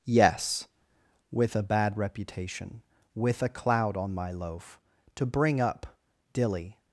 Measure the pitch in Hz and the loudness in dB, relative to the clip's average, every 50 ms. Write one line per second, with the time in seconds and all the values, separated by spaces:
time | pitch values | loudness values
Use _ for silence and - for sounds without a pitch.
0 | _ - 117 117 104 87 - - - - - - - _ _ _ _ _ _ _ | _ 4 6 6 6 6 4 0 -6 -6 -6 -6 -8 _ _ _ _ _ _ _
1 | _ _ _ _ _ _ - 120 120 110 - 107 104 98 107 107 107 104 101 107 | _ _ _ _ _ _ 0 0 0 2 0 -2 0 2 2 2 2 2 0 -2
2 | 104 98 - - 98 - - 95 90 92 - - - - - 117 _ _ _ _ | -4 -4 -4 -8 -10 -8 -8 -8 -8 -8 -8 -10 -12 -12 -12 -16 _ _ _ _
3 | _ _ _ 110 113 123 120 - 127 123 - - - 123 117 113 113 107 101 95 | _ _ _ 0 0 0 2 0 -2 -4 -4 -2 2 2 2 4 2 0 0 -2
4 | 95 98 95 90 90 90 90 87 87 82 82 85 - - - _ _ _ _ _ | -4 -4 -4 -4 -4 -6 -6 -6 -6 -8 -8 -10 -12 -18 -20 _ _ _ _ _
5 | _ - _ - 139 123 - 139 151 156 147 131 123 110 - - - - _ _ | _ -20 _ -4 -4 -2 2 2 2 2 4 2 2 0 0 -4 -12 -16 _ _
6 | _ _ _ _ _ _ _ 131 123 110 98 87 85 98 110 _ _ _ | _ _ _ _ _ _ _ 0 0 0 0 -2 -6 -10 -14 _ _ _